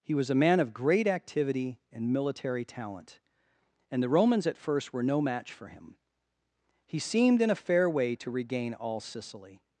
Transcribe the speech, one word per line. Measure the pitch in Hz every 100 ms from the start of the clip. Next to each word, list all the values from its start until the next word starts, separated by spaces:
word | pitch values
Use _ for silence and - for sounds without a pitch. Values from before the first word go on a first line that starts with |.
He | -
was | 147 131
a |
man | 135 160 180
of | 127
great | 110 135 190 208
activity | 180 - 151 139 131 127 123 _
and | 120 117
military | 135 139 135 135 123
talent, | 120 - 107 95 78 - _ _ _ _ _ _ _
and | 127
the | 123
Romans | 156 226 233 165
at | -
first | - 143 -
were | 127
no | 123 143
match | 143 123 -
for | - 101
him. | 87 82 - _ _ _ _ _ _ _ _
He | _ 156
seemed | - 226 247 240
in | 226
a |
fair | 202 - 175 180
way | 151 123 120
to | -
regain | 123 120 127 120
all | 113 113 110
Sicily. | - 117 101 107 95 98 _ _